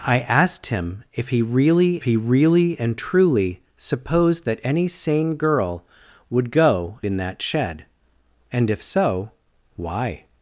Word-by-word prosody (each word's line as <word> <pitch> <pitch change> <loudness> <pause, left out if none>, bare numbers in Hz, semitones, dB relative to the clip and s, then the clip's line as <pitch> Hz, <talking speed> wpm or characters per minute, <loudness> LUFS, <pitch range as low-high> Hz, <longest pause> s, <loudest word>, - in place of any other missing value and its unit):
I 125 -2 +3
asked 180 +3 +2
him 95 -1 -5
if 120 +2 -6
he 125 -2 +1
really 165 +9 +3
he 120 -3 +2
really 160 +9 +3
and 115 -1 -2
truly 120 - +1
supposed 165 +4 0
that 110 -2 -3
any 155 +8 0
sane 160 -3 0
girl 110 - -1 0.5
would 120 0 0
go 115 - +2
in 100 -1 -2
that 95 0 -6
shed; - - -3 0.7
and 120 -3 0
if 105 - -2
so 110 - 0 0.4
why? - - -6
125 Hz, 140 wpm, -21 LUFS, 110-165 Hz, 0.7 s, I